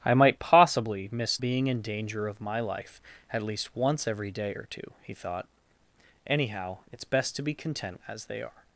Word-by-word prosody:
"I 120 - +5
might 135 0 +8
possibly 115 - +6
miss 120 0 -1
being 130 +1 0
in 125 -3 0
danger 105 0 -5
of 105 +1 -9
my 105 +2 -3
life 115 - -7 0.3
at 115 - -1
least 105 -1 -5
once 135 +5 +1
every 105 -2 -3
day 100 +1 -4
or - - -11
two," - - -12
he - - -12
thought. - - -8 0.8
"Anyhow 105 -10 -1
it's 120 - -12
best 130 -1 +1
to 140 - -5
be 150 +1 -2
content 140 - -7
as - - -10
they - - -8
are." - - -13
115 Hz, 190 wpm, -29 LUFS, 105-130 Hz, 0.8 s, might